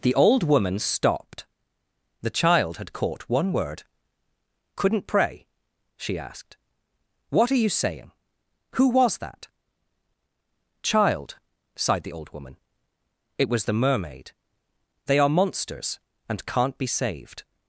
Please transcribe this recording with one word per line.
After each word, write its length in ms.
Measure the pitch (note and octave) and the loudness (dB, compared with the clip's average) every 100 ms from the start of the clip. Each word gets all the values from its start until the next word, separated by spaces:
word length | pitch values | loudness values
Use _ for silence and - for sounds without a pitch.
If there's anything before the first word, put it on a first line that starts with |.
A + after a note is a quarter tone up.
The 140 | B2 | 2
old 280 | B2+ F3 B3+ | 4 4 4
woman 360 | D#3 C#3 F#2+ G2 | 4 2 2 -2
stopped. 640 | - - B2 E2+ - - - _ _ _ _ _ _ _ | -4 0 0 0 -8 -18 -20 _ _ _ _ _ _ _
The 80 | A2+ | -6
child 480 | - E3+ E3+ E2+ E2 | 0 2 4 2 -6
had 160 | G2+ | -12
caught 360 | - F#2 D2+ - | -4 -4 -4 -2
one 240 | B2+ F#3+ | 0 0
word: 320 | C#3 D#2 D2+ _ _ _ _ _ _ _ _ _ - | -2 -4 -8 _ _ _ _ _ _ _ _ _ -2
"Couldn't 300 | F#3+ G#3 - | 0 0 0
pray?" 400 | G#3 A2 - _ _ _ _ _ _ | 0 0 -4 _ _ _ _ _ _
she 220 | - F2 | -6 -6
asked. 400 | B1+ - - - _ _ _ _ _ _ _ | -6 -14 -20 -20 _ _ _ _ _ _ _
"What 220 | D3 A#3+ | 0 2
are 40 | |
you 140 | C4+ A3 | 2 2
saying? 420 | - F#2+ D2 E2 _ _ _ _ _ _ | 0 -4 -4 -16 _ _ _ _ _ _
Who 160 | - C4+ | 2 4
was 280 | B3+ B3 - | 4 2 0
that?" 280 | C2+ - - _ _ _ _ _ _ _ _ _ _ _ _ _ | -10 -12 -20 _ _ _ _ _ _ _ _ _ _ _ _ _
"Child," 560 | - G#3+ F#3+ E2+ C#2 - _ _ _ | 0 2 2 0 -6 -18 _ _ _
sighed 280 | - - G2 | -4 -2 0
the 100 | F2+ | -2
old 220 | D#2+ D2+ | -10 -12
woman; 240 | D2 C2+ C2+ _ _ _ _ _ _ _ - | -12 -14 -18 _ _ _ _ _ _ _ -4
"it 100 | B2 | 0
was 160 | A#2 | 0
the 80 | - | 0
mermaid; 600 | G#2+ C3 B2 E2 C2+ - _ _ _ _ _ _ _ - | 0 0 0 -4 -12 -18 _ _ _ _ _ _ _ 0
they 120 | C#3+ | 2
are 100 | C#3+ | 4
monsters 680 | D#3+ F#3+ - - C#2 - - _ _ - | 4 0 -2 -8 -8 -10 -10 _ _ -8
and 160 | G#2 | -6
can't 320 | - B2 C3 - | -2 0 0 -2
be 100 | C3 | -6
saved." 580 | - A#2+ D2 A1+ - _ _ | -2 -4 -4 -14 -20 _ _